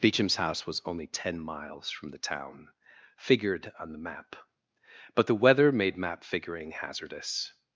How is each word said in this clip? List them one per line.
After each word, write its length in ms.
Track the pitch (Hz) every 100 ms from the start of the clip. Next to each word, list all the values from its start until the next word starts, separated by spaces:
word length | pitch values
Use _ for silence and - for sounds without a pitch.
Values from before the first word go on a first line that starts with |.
Beecham's 360 | 110 - 98 -
house 280 | 85 82
was 160 | - 80
only 220 | - 85
ten 340 | 76 - 92 85
miles 520 | 80 76 76 73 -
from 180 | - 73
the 80 | -
town, 520 | - 73 69 69 78 _ _ - -
figured 560 | _ - 123 104 87 107 -
on 120 | 85
the 80 | 78
map; 360 | 82 76 - - - _ _ _ _ - -
but 140 | - 110
the 80 |
weather 360 | 110 123 135 147
made 240 | 123 98
map 280 | 90 90 85
figuring 480 | - 90 87 85 78
hazardous. 840 | - 71 - 82 76 - - - _ _